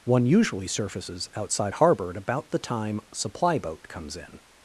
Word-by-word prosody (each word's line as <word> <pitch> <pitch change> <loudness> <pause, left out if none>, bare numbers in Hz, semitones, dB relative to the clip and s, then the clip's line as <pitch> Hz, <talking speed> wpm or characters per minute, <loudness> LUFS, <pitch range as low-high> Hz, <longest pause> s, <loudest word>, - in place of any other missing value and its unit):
One 125 0 +4
usually 125 - +4
surfaces 95 -2 -5
outside - - -2
harbor 90 - +4
at 90 - -11
about 105 +9 -4
the 165 - 0
time 105 -5 -4
supply 150 - 0
boat 80 -1 -10
comes 75 -3 -11
in." - - -16
105 Hz, 170 wpm, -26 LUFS, 90-125 Hz, -, One